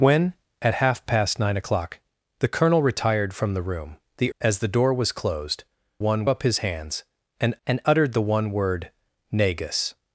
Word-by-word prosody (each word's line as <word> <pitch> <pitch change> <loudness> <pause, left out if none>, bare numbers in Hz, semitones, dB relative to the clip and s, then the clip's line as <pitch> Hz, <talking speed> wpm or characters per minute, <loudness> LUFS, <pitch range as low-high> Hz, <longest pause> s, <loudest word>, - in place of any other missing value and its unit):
When, 155 +7 +6 0.3
at 115 -2 +4
half 130 -3 +2
past 110 -4 +2
nine 100 -3 0
o'clock, 95 -3 -3 0.4
the - - +3
colonel 165 0 +4
retired 110 -6 +1
from 105 -2 -1
the 95 - -2
room, 80 -4 -7 0.2
the 125 0 0
as 110 -4 +2
the 110 - -1
door 125 +5 +3
was 125 -4 +1
closed, 75 0 -4 0.3
one 110 0 0
up 135 - +2
his 120 -6 +3
hands, 80 -7 -4 0.4
and 115 0 +1
and 125 0 0
uttered 150 -4 +4
the 115 -2 +2
one 110 0 0
word 95 -4 -2 0.4
"negus!" 100 -6 0
110 Hz, 170 wpm, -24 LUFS, 95-125 Hz, 0.4 s, When